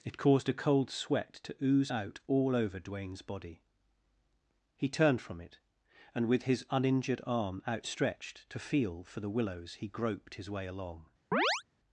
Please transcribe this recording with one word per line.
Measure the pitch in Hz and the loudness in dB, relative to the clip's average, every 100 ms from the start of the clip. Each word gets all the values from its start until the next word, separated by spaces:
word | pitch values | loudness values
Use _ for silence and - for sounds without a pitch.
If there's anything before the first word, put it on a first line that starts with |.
It | - - | -8 2
caused | 143 139 - | 6 6 4
a | |
cold | 127 156 139 131 | 0 4 4 4
sweat | - - 135 - - | -4 0 0 0 -14
to | - - | -14 -2
ooze | 135 139 139 | 4 4 4
out | 123 101 - - | -2 -4 -10 0
all | 135 135 | 2 4
over | 123 110 92 | 2 0 -2
Duane's | 95 98 95 92 | -8 -8 -6 -10
body. | - 98 87 82 _ _ _ _ _ _ _ _ _ _ _ _ | -8 -8 -8 -16 _ _ _ _ _ _ _ _ _ _ _ _
He | 139 | -4
turned | 143 156 123 | 4 4 4
from | - 85 | -4 -12
it, | 87 - _ _ _ - - | -12 -20 _ _ _ -20 -10
and | 127 113 | -2 2
with | 123 | 2
his | - 123 - | 2 -2 0
uninjured | 135 131 131 127 123 - | 0 2 2 2 -4 0
arm | 120 101 95 - | -2 -2 -4 -4
outstretched | 113 - - 127 - - - - | -6 -6 0 0 0 -14 -16 -14
to | 113 | -12
feel | - 147 107 85 | -2 0 0 -4
for | 90 - | -10 -8
the | 101 | -4
willows | 113 107 90 87 | -2 -2 -4 -12
he | - 104 | -10 -8
groped | - 113 104 - | -2 -2 -2 -8
his | - 92 | -12 -8
way | 101 95 | -6 -6
along. | 95 90 82 80 _ _ - 466 831 - _ _ | -6 -8 -10 -16 _ _ 0 0 -2 -8 _ _